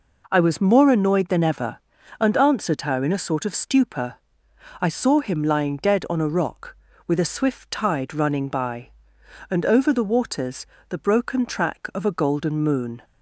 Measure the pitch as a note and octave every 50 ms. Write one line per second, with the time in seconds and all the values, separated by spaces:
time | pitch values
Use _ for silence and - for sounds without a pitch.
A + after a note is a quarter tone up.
0 | _ _ _ _ _ - - F#3 E3+ E3+ D#3 - G3 F#3 A3+ C4 C#4+ C#4 C4 G#3
1 | F#3+ G3 G3 G3 F#3 - F#3 E3+ E3 D#3+ D#3 - B2 A2+ - _ _ _ _ _
2 | _ - - - A3 G#3+ G#3 - C4+ D4 C#4+ - - - D#3 - - D3 C3+ C3
3 | C3+ D3 F#3+ G3+ - - E3 D3+ - G#3 - - - _ - C4+ B3+ _ - -
4 | B2 B2 - _ _ _ _ _ _ _ _ _ - - - - - E3 - -
5 | - B3+ C#4+ D4+ C#4 - F3+ D3+ D3+ D#3 D3+ D3+ D3 C#3+ C#3+ C#3 - G3 G3+ F#3+
6 | - - E3+ D#3+ D#3+ D3+ D3+ F3+ D#3 A#2 - _ - - - _ _ _ _ _
7 | _ - E3+ D#3 E3+ - - - C4 C4+ - - - _ - - G#3+ G3+ E3 C#3
8 | C3 B2+ - D3 D3+ D3 C#3+ C#3 C#3 C3+ C#3 C3+ B2+ B2 A#2 A#2+ A#2+ - - -
9 | _ _ _ _ _ - - - - _ F#3+ F3 F3 - A3 B3+ C4 D4+ C4+ B3
10 | A3 F#3+ A3+ B3 A#3 - - - C3 B2+ B2+ - - _ _ - _ _ - E3+
11 | _ G3+ G#3 A#3+ A#3+ - - B3+ A#3+ - - - F3 D#3+ - _ - - _ F#3+
12 | F3 G#3 F3 - E3 C#3 D3 D3 - D#3 D3+ D3+ D3+ D3+ D3 C3 B2 A#2+ A#2 B2+
13 | - _ _ _